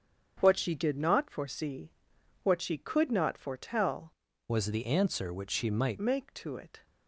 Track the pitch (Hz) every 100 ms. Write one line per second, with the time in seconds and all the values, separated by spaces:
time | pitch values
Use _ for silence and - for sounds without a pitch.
0 | _ _ _ - 190 190 - 151 156 139
1 | 156 220 302 - 139 - 151 135 160 _
2 | _ _ _ _ 196 175 - 156 - 302
3 | 294 214 156 - - 131 - 233 175 139
4 | 160 _ _ _ - 113 101 110 113 156
5 | 202 - 90 90 98 - 117 104 131 95
6 | 226 269 - - 160 127 - - _ _